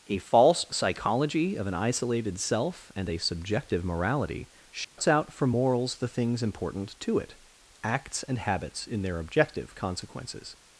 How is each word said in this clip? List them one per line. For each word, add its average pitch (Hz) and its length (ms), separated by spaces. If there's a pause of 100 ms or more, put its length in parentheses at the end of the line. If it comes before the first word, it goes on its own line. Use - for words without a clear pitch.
A 101 100
false 131 540
psychology 143 840
of 101 120
an 95 80
isolated 113 640
self 123 560
and 95 120
a 82 120
subjective 90 680
morality 90 640 (220)
shuts - 360
out 156 240
from 131 200
morals 123 480
the 123 100
things 120 340
important 98 600
to 226 180
it, - 160 (480)
acts - 400
and 127 160
habits 90 480
in 110 160
their 90 160
objective 82 560
consequences. - 840 (240)